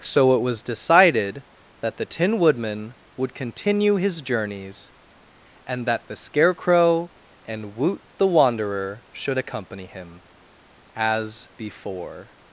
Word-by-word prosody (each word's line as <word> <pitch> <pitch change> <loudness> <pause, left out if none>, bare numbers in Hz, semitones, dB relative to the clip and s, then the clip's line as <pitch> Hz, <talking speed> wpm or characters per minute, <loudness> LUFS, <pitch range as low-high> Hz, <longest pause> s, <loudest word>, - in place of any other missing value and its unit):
So 130 -2 +5
it - - +1
was 120 -3 -1
decided 125 - +4 0.4
that - - -4
the - - -4
Tin 195 +7 0
Woodman 115 -7 0 0.2
would 130 0 -4
continue 205 - 0
his 185 -3 0
journeys, 105 -7 -5 0.8
and 125 -1 -5
that 115 -1 -1
the - - -10
Scarecrow 170 +1 +3 0.3
and 110 -2 -10
Woot 145 - -1 0.2
the 195 - +4
Wanderer 110 - +1
should 135 -1 -4
accompany 95 -7 -7
him, 90 -2 -16 0.7
as 110 0 -2
before. 100 -4 -11
120 Hz, 120 wpm, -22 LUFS, 105-165 Hz, 0.8 s, So